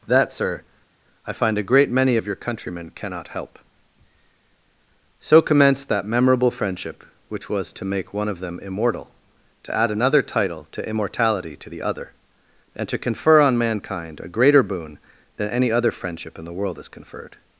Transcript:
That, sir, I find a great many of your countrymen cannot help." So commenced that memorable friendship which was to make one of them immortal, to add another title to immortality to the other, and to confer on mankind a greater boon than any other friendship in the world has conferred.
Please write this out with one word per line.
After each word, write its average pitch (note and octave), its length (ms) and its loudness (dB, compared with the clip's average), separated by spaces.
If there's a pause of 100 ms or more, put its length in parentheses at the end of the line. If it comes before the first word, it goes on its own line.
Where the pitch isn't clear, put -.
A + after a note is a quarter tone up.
That, B2+ 240 4
sir, F2+ 320 -4 (640)
I G#2 60 -6
find G#2+ 260 2
a G#2+ 40 -2
great A#2+ 280 4
many C3 260 2
of G2+ 120 0
your G2 80 -2
countrymen F2 560 -8
cannot F#2 380 -8
help." - 300 -10 (1600)
So D#3+ 220 8
commenced C#3+ 480 4
that G2+ 180 0
memorable B2 440 4
friendship F#2 540 -6 (240)
which G#2 200 -8
was G2 240 -4
to - 120 -10
make G2 280 -4
one G#2 140 -2
of F2+ 140 -6
them F2 200 -6
immortal, F#2+ 540 -6 (480)
to - 100 -10
add A2 180 0
another B2+ 300 2
title F2 520 -4
to - 160 -6
immortality G#2+ 680 -2
to - 140 -16
the D#2+ 120 -10
other, F#2 320 -6 (600)
and - 140 -6
to B2 100 -4
confer D3+ 400 4
on C3+ 180 4
mankind G2 600 -4
a E2+ 80 -12
greater B2+ 360 6
boon E2+ 360 -6 (380)
than G#2 120 -2
any B2 220 2
other A#2 200 2
friendship - 460 -10
in E2 80 -12
the E2+ 80 -10
world F#2 240 -4
has - 120 -14
conferred. - 480 -16 (240)